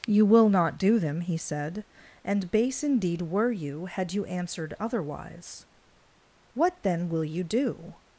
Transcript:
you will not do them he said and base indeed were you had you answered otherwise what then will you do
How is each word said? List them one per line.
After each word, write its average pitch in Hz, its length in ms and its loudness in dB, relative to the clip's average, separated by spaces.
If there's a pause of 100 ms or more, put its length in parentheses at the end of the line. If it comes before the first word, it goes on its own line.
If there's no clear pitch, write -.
you 214 180 6
will 220 240 8
not 165 300 2
do 214 200 4
them 160 220 -2
he 170 160 -2
said 160 480 -6 (380)
and 196 280 -2
base 247 320 0
indeed 180 380 2
were 196 300 0
you 160 340 -6
had 180 280 -6
you 196 120 -2
answered 175 540 -6
otherwise 165 880 -8 (880)
what 349 300 0
then 175 260 0
will 160 140 0
you 156 200 -4
do 170 520 -2 (220)